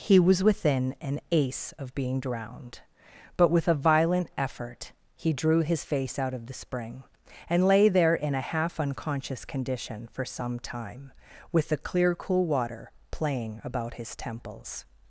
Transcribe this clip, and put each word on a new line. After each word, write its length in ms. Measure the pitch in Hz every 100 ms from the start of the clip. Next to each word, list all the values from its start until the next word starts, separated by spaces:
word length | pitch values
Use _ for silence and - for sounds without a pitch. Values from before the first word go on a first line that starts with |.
He 140 | - 190
was 260 | 175 185
within 520 | 196 202 151 131 131 -
an 200 | 135 143 _
ace 440 | 165 135 - - -
of 160 | 131
being 260 | - 127 131
drowned, 600 | 127 120 110 123 123 - _ _ - - - -
but 140 | 170
with 160 | 165 170
a 80 |
violent 540 | 156 156 156 165 180 170
effort 580 | - 135 - 120 120 - _ _
he 160 | _ 165
drew 280 | 147 160 165
his 240 | 151 165
face 340 | - 139 131 -
out 160 | 131
of 140 | 127 113
the 80 |
spring, 480 | 117 - 123 113 127 - _ _ - -
and 200 | 175 185
lay 200 | 196 208
there 280 | 180 165
in 180 | 170 147
a 80 | 135
half 380 | - 160 165 -
unconscious 680 | 143 135 - 139 - 135
condition 640 | - 139 127 127 - 110 117
for 140 | -
some 320 | 127 - 123 120
time, 540 | - 123 104 123 139 - - - -
with 180 | 165 -
the 80 | 151
clear 380 | - 180 180
cool 320 | 175 - 185 175
water 440 | 139 120 110 - - _
playing 500 | - 151 131 113 110
about 300 | 127 123 117
his 220 | - 113
temples. 680 | - 127 113 110 110 113 - - _ -